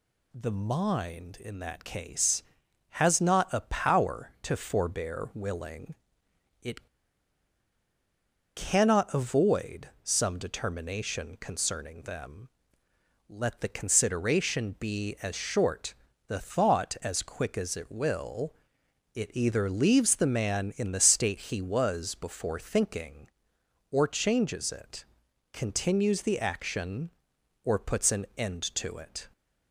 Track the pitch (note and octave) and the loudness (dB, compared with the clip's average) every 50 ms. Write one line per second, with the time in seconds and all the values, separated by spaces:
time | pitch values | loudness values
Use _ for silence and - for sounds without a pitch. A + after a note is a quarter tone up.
0 | _ _ _ _ _ _ - B2 A2+ A#2+ G#2+ F#2+ G2+ G#2+ B2+ D#3+ G3 G#3+ F#3+ B2+ | _ _ _ _ _ _ -14 -4 -4 -2 -2 0 -2 0 0 0 2 2 0 0
1 | F2 F2 F2 E2 F2 F2 G2+ - - A2 G#2 F#2 F2 E2 D#2 - - - - G2 | -2 -4 -8 -10 -12 -14 -16 -14 -12 -10 -10 -8 -8 -8 -8 -10 -12 -8 -8 -8
2 | E2+ E2+ - - - - - - - _ _ _ _ _ _ _ _ _ - - | -8 -8 -2 0 2 2 2 0 -4 _ _ _ _ _ _ _ _ _ 2 4
3 | D#3 F3 E3 - F3 F3 F#3 F#3+ F3+ - - A2 - _ - - - - E3+ F#3 | 6 6 6 6 4 6 6 4 4 2 -2 -4 -2 _ -4 0 2 4 4 4
4 | A2+ - A#1+ - - - _ _ - - - - - - - G#2 F2 E2+ F2+ - | 4 2 -2 -8 -10 -16 _ _ -4 -4 -4 -4 -2 0 2 2 2 2 -2 -4
5 | E2 E2 E2+ F2 G2 - - G#2+ G2 G2 F#2 E2+ E2+ D#2+ D#2+ E2 - - D#3+ _ | -4 -4 -4 -6 -6 -8 -8 -6 -4 -4 -4 -4 -6 -10 -10 -12 -14 -14 -16 _
6 | _ _ _ _ _ _ _ _ _ _ _ _ - B2 A2+ - _ _ _ _ | _ _ _ _ _ _ _ _ _ _ _ _ -8 -8 -8 -8 _ _ _ _
7 | _ _ _ _ _ _ _ _ _ _ _ _ _ _ _ _ _ _ _ _ | _ _ _ _ _ _ _ _ _ _ _ _ _ _ _ _ _ _ _ _
8 | _ _ _ _ _ _ _ _ _ _ _ - - - - F#3+ A3 A3 A3 G3+ | _ _ _ _ _ _ _ _ _ _ _ -10 -4 2 4 6 6 6 6 4
9 | - - - C#3+ B2+ B2 - C3+ F3+ G#3 D#3 F2 - - - F2 - - _ _ | 4 2 -2 -2 -2 2 4 4 6 6 4 2 0 -6 -12 -14 -16 -18 _ _
10 | _ - - - A#2 F#2+ F2 F2+ F#2+ - - - - G2+ F2 E2+ E2 F2 F#2+ G#2 | _ 0 0 2 2 0 -2 -4 -6 -8 -6 -4 -4 -4 -4 -4 -6 -4 -4 -4
11 | - - - - D#2+ D#2+ D#2+ - - - F#2 - - - F#2+ D#2 D2 D2+ E2 F2 | -4 -4 -6 -6 -6 -8 -12 -12 -12 -8 -4 -2 -2 -2 -2 -4 -8 -12 -14 -12
12 | D2+ - F#2 D#2+ C2+ C2 D2+ G2 A#2+ - _ _ _ _ _ _ _ _ _ _ | -10 -10 -10 -8 -10 -12 -14 -16 -18 -20 _ _ _ _ _ _ _ _ _ _
13 | _ _ _ _ _ _ G#2 G#2 A#2+ A#2 - _ - G#2 - - - G2 - - | _ _ _ _ _ _ -8 -4 -4 -4 -2 _ -6 -6 -4 -6 0 4 4 4
14 | C3 G#2 F#2 E2+ F2+ A2 D3 F#3+ - - - C3+ A2+ G2+ F#2+ _ - G#2+ G#2 G#2 | 4 4 0 0 0 2 2 2 2 0 -2 -2 -2 -4 -6 _ -4 -4 -2 -2
15 | G#2 G#2 - - - F#2+ - - - - - G3+ F3+ G2+ - - - - - _ | -2 -4 -6 -6 -8 -6 -6 -6 -6 0 2 4 4 4 2 -2 -10 -12 -12 _
16 | _ _ _ _ _ _ A2 F#2 - - - E3+ G3+ A3 C#3+ F#2 - - - - | _ _ _ _ _ _ -6 -6 -6 -4 2 4 4 6 4 4 2 -4 -8 -6
17 | - A2 F#2 - - - - - C#3 A2 - G#2 F2+ F2+ - F2 - - G2+ G#2+ | -6 -4 -4 -4 -6 -6 -2 -2 -2 -2 0 -4 -4 -4 -6 -8 -8 -10 -6 -2
18 | C3+ D#3 G#2 F2 - A#1 C2 G2+ C#3 D#3+ _ _ _ _ _ _ _ _ _ _ | -2 0 0 -2 -4 -8 -6 -6 -6 -6 _ _ _ _ _ _ _ _ _ _
19 | _ _ _ A#2 G#2 - - B2 A#2+ A#2+ A2 A2+ G2+ F#2+ F#2 G2+ C3+ G3 B3 C4+ | _ _ _ -6 -6 -4 0 2 2 4 4 2 2 2 2 4 6 6 6 6
20 | A#3 - - - F#3 C#3 A#2+ A#2 A2 G2+ G2+ G2+ G2 G2+ - - A#2+ F#2+ F#2 F#2 | 6 4 4 4 4 2 4 2 2 2 2 0 0 -2 -4 -4 -4 -2 0 4
21 | - - - - B2 G#2 G2+ - - - B2+ G2+ F#2 F2+ G2+ B2 C3 G#2+ F2 E2+ | 6 6 6 6 2 0 0 -4 -8 -6 -6 -6 -4 -2 0 2 2 2 0 -2
22 | E2+ G2+ - - - F2 - - - F2 D#2+ E2 - - - G#3+ G#3+ - - E2 | -6 -8 -8 -8 -10 -10 -8 -6 -6 -6 -6 -6 -8 -2 0 0 0 0 -4 -10
23 | D#2+ D2+ D2 D2 D2 - _ _ _ _ _ _ _ _ _ _ _ _ - C3+ | -10 -10 -14 -18 -20 -20 _ _ _ _ _ _ _ _ _ _ _ _ 2 2
24 | D3 D3 - - - G#3 A#3 B3+ A3 - - F2 - - - - - _ - - | 2 2 0 0 2 2 4 4 2 0 -2 -4 -6 -6 -6 -8 -14 _ -16 -18
25 | - _ _ _ _ _ _ _ _ _ - - B2 G#2 - - - F3+ F#3 G3 | -18 _ _ _ _ _ _ _ _ _ -8 -6 -6 -6 -6 -2 0 2 2 4
26 | G3+ G#3 G#3 F#3+ - A3 G3 - A#2 G2 E2+ - - - - G2+ F2 F2+ F#2+ A#2+ | 4 2 2 2 0 -2 0 0 0 -2 -2 -4 -8 -6 -4 -4 -4 -4 -6 -6
27 | E3 E3+ _ _ _ _ _ _ _ _ _ _ _ B2+ A2 G2 - - B2 G#2+ | -8 -8 _ _ _ _ _ _ _ _ _ _ _ 0 0 0 0 -2 -2 2
28 | - - A2 G2+ G2 _ _ - A#2 G2 F2+ E2+ - - _ - - F2+ F2 E2 | 2 0 0 0 -4 _ _ -6 -4 -4 -4 -6 -8 -6 _ -6 -6 -6 -8 -10
29 | D#2 - _ - - - _ _ _ _ _ _ _ _ | -14 -12 _ -14 -14 -14 _ _ _ _ _ _ _ _